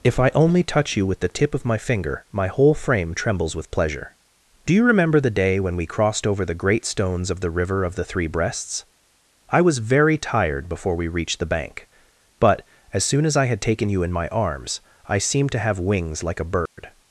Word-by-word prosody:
If 125 0 +2
I 130 +1 +5
only 170 +4 +5
touch 150 -7 0
you 100 - +2
with 95 -1 -2
the - - 0
tip 145 +11 -1
of 145 - -4
my 115 -2 +1
finger, 105 - -3
my 95 -1 -1
whole 135 +10 +5
frame 85 - -1
trembles 90 -5 -2
with 80 - -9
pleasure. 75 -2 -3 0.5
Do 155 - +2
you 215 +5 +6
remember 175 -10 +5
the 135 -3 +1
day 95 -3 +1
when 95 -2 -2
we 85 -2 -3
crossed 105 +4 0
over 100 -2 0
the 85 -2 -4
great 95 +6 +1
stones 90 -3 -2
of 90 -1 -4
the 90 -2 -3
river 90 +3 -1
of 90 0 -4
the 90 - -4
Three 90 -2 -3
Breasts? 80 - -3 0.7
I 165 - +6
was 170 -5 +4
very 145 +7 +4
tired 85 - -1
before - - -3
we 85 0 -3
reached 85 -1 -3
the - - -6
bank: - - -5 0.5
but, - - +4 0.3
as 95 -1 +1
soon 145 +3 +2
as 150 -1 +2
I 135 - +5
had 120 -5 -2
taken 110 -1 0
you 95 -2 0
in 85 0 -2
my 85 -1 -3
arms, 85 - -3 0.3
I 100 0 +1
seemed 140 +7 +1
to 125 - -2
have 105 -2 0
wings 90 -4 -2
like 85 0 -5
a 80 +1 -6
bird. 90 -4 -4
100 Hz, 225 wpm, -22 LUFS, 90-130 Hz, 0.7 s, you